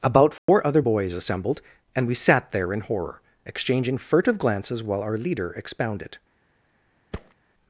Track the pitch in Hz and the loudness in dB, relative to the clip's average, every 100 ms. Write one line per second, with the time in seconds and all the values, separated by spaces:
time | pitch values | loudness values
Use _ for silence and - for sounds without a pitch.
0 | 127 127 151 - - 196 147 147 120 107 | 6 6 6 4 2 4 4 2 2 0
1 | 92 87 - 92 98 147 - _ _ 131 | 0 -4 -4 -4 -2 -6 -8 _ _ -4
2 | 120 120 - 139 - 104 90 101 - 104 | -2 0 2 2 0 -4 -2 -4 -4 -6
3 | 82 - _ _ - - - 131 123 131 | -6 -10 _ _ -14 -6 0 0 0 -4
4 | - 165 247 208 131 101 - 120 110 101 | 2 2 2 0 0 -2 -4 -8 -4 -4
5 | 107 110 139 110 87 110 - - 120 101 | -2 -4 -4 -4 -6 -8 -12 -6 -6 -6
6 | - - _ _ _ _ _ _ _ _ | -10 -18 _ _ _ _ _ _ _ _
7 | _ - _ _ _ _ | _ -16 _ _ _ _